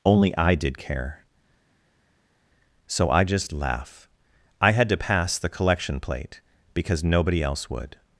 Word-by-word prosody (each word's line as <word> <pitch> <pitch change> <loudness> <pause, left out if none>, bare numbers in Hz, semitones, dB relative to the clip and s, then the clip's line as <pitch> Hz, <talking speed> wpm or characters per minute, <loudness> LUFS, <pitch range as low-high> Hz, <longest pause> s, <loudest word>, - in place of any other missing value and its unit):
Only 100 -1 +6
I 85 +2 +5
did 70 -4 -3
care. 65 +1 -7 1.7
So - - +1
I 90 +3 +5
just 95 -1 -1
laugh. 70 -2 -6 0.5
I 100 +2 +7
had 120 0 +3
to 95 - +2
pass 90 -4 0
the 90 - -4
collection 90 -7 0
plate - - -9 0.3
because 85 0 -2
nobody 85 0 +2
else 70 -1 -4
would. - - -10
85 Hz, 140 wpm, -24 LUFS, 75-95 Hz, 1.7 s, I